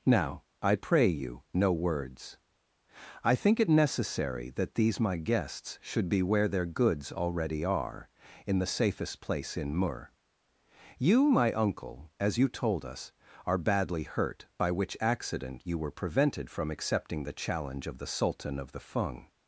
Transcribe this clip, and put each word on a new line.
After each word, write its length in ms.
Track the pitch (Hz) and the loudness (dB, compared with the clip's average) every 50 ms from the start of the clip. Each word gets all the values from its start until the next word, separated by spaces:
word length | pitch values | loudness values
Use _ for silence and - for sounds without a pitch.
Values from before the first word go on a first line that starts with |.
| _ | _
Now, 360 | 135 123 101 80 69 71 73 _ _ _ _ - | 6 4 6 4 0 -4 -8 _ _ _ _ 0
I 120 | 101 104 | 0 2
pray 300 | 95 - - 170 156 127 | 0 2 2 4 4 6
you, 360 | 95 82 71 67 62 62 62 _ _ - | 4 4 0 -4 -6 -8 -10 _ _ 2
no 180 | 90 101 95 | 2 4 4
words. 680 | 87 80 87 87 80 71 67 67 65 - - - - _ _ _ _ _ _ _ _ _ _ _ - - - - - - - | 2 2 0 0 0 0 -4 -6 -10 -16 -18 -18 -18 _ _ _ _ _ _ _ _ _ _ _ -20 -20 -20 -18 -18 -2 2
I 120 | 113 127 | 2 2
think 240 | - - 202 226 220 | 4 4 2 4 4
it 100 | 226 | 4
necessary 800 | 170 156 156 151 143 - - 110 - - - 78 67 64 60 60 64 | 6 6 6 6 4 2 -2 -4 -2 -2 -2 -2 -2 -4 -6 -8 -6
that 240 | 65 - - - _ | -2 -4 -4 -2 _
these 240 | - 107 113 104 - | 2 2 2 4 2
my 180 | 113 101 92 | 0 0 0
guests 600 | 85 78 92 117 104 76 69 - - - - - - | -2 -2 0 0 0 -2 -4 -10 -12 -14 -14 -16 -16
should 260 | - - - 117 98 | -14 -4 -2 -2 0
be 160 | 85 104 95 92 | 2 2 2 2
where 240 | 90 107 104 107 | 2 4 2 2
their 180 | 98 87 92 87 | 2 2 0 -2
goods 460 | 85 80 - 123 110 85 73 71 - | -2 0 2 2 2 2 0 -4 -10
already 540 | - - 87 87 87 85 80 78 78 76 82 | -6 -4 -2 -2 0 -2 -2 -2 -2 -2 0
are, 440 | 92 98 80 62 55 55 52 - _ _ _ - - - - - | 0 0 0 -2 -4 -8 -12 -16 _ _ _ -20 -20 -20 -12 -2
in 120 | - 98 92 | 0 2 2
the 80 | 92 | 2
safest 520 | - - - 120 104 - - 95 - - - | 0 0 0 0 0 0 -2 -6 -8 -8 -10
place 380 | - - 92 73 69 - - | -6 -4 -4 -4 -4 -6 -6
in 180 | - 76 71 76 | -4 -4 -2 0
Mur. 360 | 87 95 82 65 58 57 - _ _ _ _ _ _ _ _ _ _ _ _ _ - - - - | 0 0 0 -2 -6 -12 -16 _ _ _ _ _ _ _ _ _ _ _ _ _ -20 -20 -20 -8
You, 280 | _ 123 151 220 254 285 | _ 2 4 6 6 6
my 260 | 302 254 151 120 117 | 6 4 4 4 2
uncle, 600 | - 107 110 104 - - - 60 62 65 76 - _ _ | 2 2 2 2 0 -2 -10 -12 -12 -14 -16 -20 _ _
as 180 | 101 104 92 | 0 0 4
you 100 | 113 131 | 4 2
told 380 | 127 - - - 113 98 80 67 | 2 2 -2 -2 0 0 -2 -4
us, 260 | 65 65 - - - _ _ _ - - - - | -8 -10 -12 -14 -16 _ _ _ -20 -20 -10 -2
are 120 | 90 92 | -2 -2
badly 460 | 92 80 104 101 98 98 - 87 82 76 | 0 2 2 2 2 0 0 -2 -4 -4
hurt, 440 | - - - 92 64 - _ - _ _ | -4 -2 -2 -2 -2 -2 _ -18 _ _
by 140 | - 90 87 | -2 -2 0
which 260 | 90 90 98 - - - | 0 0 -2 -4 -4 -2
accident 600 | 110 113 120 - - - - 69 64 65 65 62 - | 0 0 0 -2 -4 -6 -6 -6 -6 -8 -10 -8 -4
you 120 | 87 85 | -4 -2
were 140 | 80 78 73 | -2 -2 -6
prevented 580 | - - - 85 76 123 147 147 - - 67 65 | -4 -4 -6 0 2 2 2 2 0 -4 -8 -8
from 220 | - - 80 78 | -4 -4 -4 -4
accepting 520 | 78 - - - 117 92 - - 87 76 71 | -4 -6 -4 -2 -2 -2 -2 -4 -6 -4 -4
the 100 | 69 69 | -6 -8
challenge 520 | - - - 90 82 73 67 67 69 67 | -6 -4 -4 -4 -4 -4 -4 -6 -6 -8
of 120 | 80 65 | -8 -8
the 100 | 65 71 | -8 -10
Sultan 500 | 69 - - 120 90 80 - - 73 69 | -8 -4 -2 -2 -2 -2 -4 -6 -6 -6
of 140 | 69 67 - | -6 -6 -8
the 100 | - 71 | -10 -14
Fung. 480 | - - - 127 101 73 64 64 - _ _ _ _ | -14 -6 -4 -2 -2 -2 -6 -10 -14 _ _ _ _